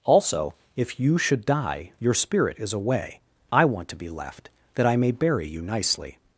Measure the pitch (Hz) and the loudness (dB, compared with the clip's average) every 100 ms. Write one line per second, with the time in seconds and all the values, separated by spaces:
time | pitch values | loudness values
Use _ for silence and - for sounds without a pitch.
0 | - 170 - 78 73 - _ - 123 - | 6 4 4 -2 -4 -8 _ -4 -4 0
1 | 131 165 - 127 104 147 104 71 82 _ | 2 2 2 0 2 0 -2 -6 -10 _
2 | 117 117 - 202 110 - 104 104 104 123 | 0 0 0 0 0 -2 -6 -4 -2 -2
3 | - - _ _ _ 127 160 98 80 80 | -4 -14 _ _ _ 2 2 0 -8 -12
4 | 87 80 69 - - _ _ - 120 120 | -10 -10 -12 -14 -20 _ _ 0 2 4
5 | 123 120 160 127 78 80 87 110 92 - | 0 0 0 0 -4 -8 -6 -4 -2 -4
6 | 69 - _ | -8 -16 _